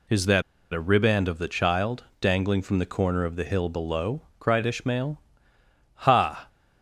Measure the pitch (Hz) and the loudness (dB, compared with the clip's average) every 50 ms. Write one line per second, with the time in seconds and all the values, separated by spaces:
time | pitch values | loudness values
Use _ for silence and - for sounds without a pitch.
0 | _ _ 110 104 90 101 98 92 90 _ _ _ _ _ 85 82 80 87 101 104 | _ _ -2 0 2 2 2 2 0 _ _ _ _ _ -8 -6 2 2 4 4
1 | 107 113 107 101 95 92 85 82 87 80 - - 95 87 87 90 101 113 123 127 | 4 4 2 2 0 0 -2 -4 -6 -6 -2 0 0 0 2 0 -2 -2 -6 -10
2 | - - _ _ - 98 92 95 95 101 101 98 92 - 101 92 90 - - - | -12 -20 _ _ 0 2 2 2 2 0 0 0 0 0 -2 -2 -2 -2 -2 -2
3 | 95 90 90 90 87 85 85 87 80 - 98 92 87 85 82 85 82 80 80 80 | 0 0 0 0 -2 -4 -4 -6 -4 -2 -2 -2 -2 -2 -4 -6 -4 -4 -4 -4
4 | 85 101 135 160 - _ _ _ - 117 113 113 113 117 117 - - 131 123 123 | -4 -4 -6 -8 -12 _ _ _ -2 0 0 0 0 -4 -6 -4 -4 -4 -4 -4
5 | 127 147 151 - _ _ _ _ _ _ _ _ _ _ _ _ _ _ _ - | -4 -6 -8 -12 _ _ _ _ _ _ _ _ _ _ _ _ _ _ _ 0
6 | - 135 127 110 87 76 76 - - _ _ _ _ _ _ _ | 4 4 4 4 4 0 -4 -10 -18 _ _ _ _ _ _ _